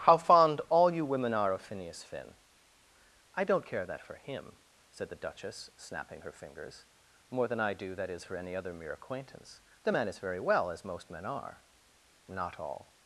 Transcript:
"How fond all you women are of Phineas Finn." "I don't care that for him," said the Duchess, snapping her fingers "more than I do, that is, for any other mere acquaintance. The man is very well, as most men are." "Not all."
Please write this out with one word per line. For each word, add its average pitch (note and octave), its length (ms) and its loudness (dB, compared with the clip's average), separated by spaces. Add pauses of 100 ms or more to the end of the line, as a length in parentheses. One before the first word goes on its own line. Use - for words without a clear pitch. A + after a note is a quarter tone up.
"How E3 120 12
fond D#3+ 520 8
all F3 220 8
you E3 140 -2
women C3 260 0
are G#2 220 4
of F#2+ 80 -2
Phineas F2+ 420 -10
Finn." C2 300 -12 (1000)
"I F#3 80 0
don't F#3+ 240 2
care G2+ 200 -4
that E2+ 160 -8
for - 140 -14
him," - 400 -12 (360)
said F#2+ 180 -8
the E2+ 80 -12
Duchess, - 580 -10
snapping - 460 -12
her - 100 -10
fingers - 540 -16 (440)
"more B2 200 0
than A#2 100 -2
I G#2 140 0
do, F#2+ 220 -8
that F#2 140 -4
is, F2 140 -8
for F#2 140 -8
any F2+ 180 -6
other F#2 180 -6
mere E2 200 -10
acquaintance. - 640 -12 (240)
The A3 80 0
man D3 180 0
is F#2 120 -8
very F#2 200 -4
well, C3+ 300 2
as E2 160 -10
most F2 240 -10
men F2 160 -12
are." - 380 -10 (640)
"Not F2+ 320 -6
all." D2+ 340 -10 (120)